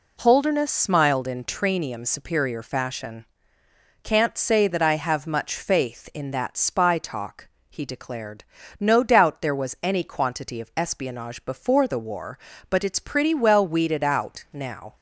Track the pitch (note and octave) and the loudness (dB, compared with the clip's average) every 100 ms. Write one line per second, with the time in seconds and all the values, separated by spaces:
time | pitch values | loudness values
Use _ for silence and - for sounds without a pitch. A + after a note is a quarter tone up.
0 | _ - A#3+ C4 C#4+ D4 D4 - - F3+ | _ 0 6 6 4 0 -2 -4 0 4
1 | D3 C3+ B2+ B2 B2 - G3 F#3 D3 A#2 | 4 2 -2 -8 -8 -4 -2 -2 -4 -6
2 | A#2+ - - E3 C3 A#2 - C3+ B2+ - | -6 -8 -4 -2 -2 -4 -4 -4 -4 -6
3 | A#2 A2+ - _ _ _ _ _ _ _ | -10 -12 -18 _ _ _ _ _ _ _
4 | - G#3+ A#3 - - A3 G3+ E3 D#3+ D#3 | 0 2 2 -2 0 2 2 2 2 2
5 | D#3+ D3+ D3+ D3+ - - - F3 B2 - | 0 -2 0 -4 -4 -10 0 0 0 -6
6 | - D#3 C#3+ C3+ B2 - - - F3+ E3+ | -14 -10 -6 -4 -4 -4 -4 2 2 2
7 | - A2 G#2 - - _ _ - C3+ C3 | -4 -8 -8 -12 -20 _ _ -10 -10 -10
8 | - A#2+ G#2+ G#2+ - - - - G3+ A#3 | -10 -10 -10 -14 -20 -20 -20 -4 4 4
9 | A#3 A#3 E3 - D#3 C#3 C3 - F3+ F#3+ | 6 6 6 2 -2 -2 -4 -4 -2 -2
10 | E3 - C3 - C3+ A#2 A2+ - E3+ - | -4 -2 -2 -2 -10 -8 -6 -4 -4 -4
11 | B2+ B2 A#2 A#2+ - C3 - C4+ C4+ B2 | -8 -8 -10 -10 -10 -4 2 2 2 -2
12 | A2 G2 E2+ C3 - - _ F#3 G3 - | -4 -8 -8 -14 -18 -20 _ -2 0 -6
13 | - C#4+ D#4 D#4 A3+ G#3 F#3+ E3 E3 D#3 | -4 0 2 2 6 6 4 0 0 0
14 | C#3+ C3+ G#2+ - - C#3+ C3 F#2 F#2 _ | 0 0 -2 -14 -14 -10 -8 -10 -16 _